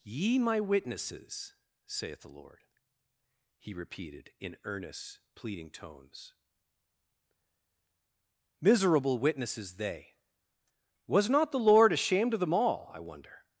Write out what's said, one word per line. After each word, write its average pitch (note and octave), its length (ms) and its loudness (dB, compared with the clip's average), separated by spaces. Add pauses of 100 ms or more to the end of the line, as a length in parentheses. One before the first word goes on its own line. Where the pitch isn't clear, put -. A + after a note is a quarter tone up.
"Ye F#3 360 -2
my A3+ 200 0
witnesses, - 920 -4 (320)
saith - 360 -10
the - 80 -18
Lord," C#2+ 340 -20 (920)
he - 160 -14
repeated, E2 640 -10
in F2+ 240 -10
earnest, G2 560 -10 (160)
pleading F2+ 340 -10
tones. C#2+ 640 -18 (2250)
Miserable D#3+ 600 4
witnesses A2+ 580 -2
they! F#2+ 380 -8 (920)
Was G3+ 220 2
not D4+ 220 2
the C4+ 80 0
Lord G#3+ 340 8
ashamed G#3 400 2
of G#3+ 60 -2
them E3 140 0
all, G3 400 0
I E2 60 -12
wonder? D#2+ 460 -16 (160)